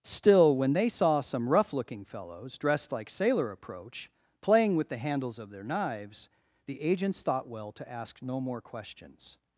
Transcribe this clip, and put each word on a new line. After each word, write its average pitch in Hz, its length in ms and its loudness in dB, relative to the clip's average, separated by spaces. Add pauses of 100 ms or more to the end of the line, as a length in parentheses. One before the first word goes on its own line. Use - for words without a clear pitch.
Still, 175 520 8
when 131 180 2
they 208 160 2
saw 160 320 2
some 123 280 -4
rough 190 240 4
looking 117 320 -6
fellows 95 520 -12
dressed 147 340 0
like 110 180 -6
sailor 185 420 0
approach, 95 580 -14 (320)
playing 214 340 6
with 156 140 0
the 127 80 -6
handles 131 400 -4
of 107 120 -12
their 101 140 -12
knives, 113 680 -8 (380)
the 135 140 -10
agents 180 420 -2
thought 131 260 -2
well 110 240 -10
to - 180 -14
ask 117 300 -10
no 131 180 -6
more 127 220 -6
questions. - 760 -16 (200)